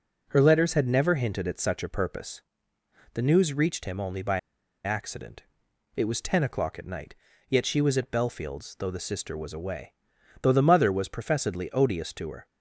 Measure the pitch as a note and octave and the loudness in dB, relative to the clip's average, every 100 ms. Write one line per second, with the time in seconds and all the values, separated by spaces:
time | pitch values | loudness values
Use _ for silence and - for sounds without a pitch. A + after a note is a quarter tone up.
0 | _ _ _ C#3+ C#3+ D#3+ E3 D#3 B2+ B2+ | _ _ _ 6 6 6 4 0 2 2
1 | D#3+ D#3 A#2 G2+ F2+ - - F2+ E2+ - | 2 0 0 -2 -4 -2 -4 -2 -4 -2
2 | F#2 - - - _ _ _ _ _ _ | -2 -4 -12 -16 _ _ _ _ _ _
3 | _ - B2+ F3 E3+ C#3 E3 - - F#2 | _ -2 4 4 4 0 -2 -2 -8 -6
4 | G2 F#2+ G2 F#2+ _ _ _ _ G2 G#2+ | -6 -4 -2 -4 _ _ _ _ -6 -4
5 | - - A1+ - _ _ _ _ _ - | -6 -12 -14 -16 _ _ _ _ _ -4
6 | A2 A#2+ - F3+ C#3 - D#2+ - E2 E2+ | -2 -2 0 0 0 -2 -4 -4 -10 -10
7 | C2 - _ _ _ C3 - D3 D3 C3 | -12 -20 _ _ _ 0 2 0 2 0
8 | A#2+ A#2 A#2+ - D2+ C#2+ - - F#2+ F2+ | -2 -2 -2 -4 -8 -8 -12 -8 -6 -6
9 | - G2 - D#2+ D2+ D#2+ F#2 E2 - _ | -6 -6 -6 -8 -8 -8 -8 -8 -12 _
10 | _ _ _ - C3 C3 D3 F3 A2+ F#2+ | _ _ _ 0 4 6 8 6 6 2
11 | F#2+ - - D3+ - F2+ F#2 B2 C3+ F2 | -4 -8 -4 -2 -2 -4 -4 0 0 0
12 | D#2 - D#2+ B1+ _ _ | -6 -8 -10 -10 _ _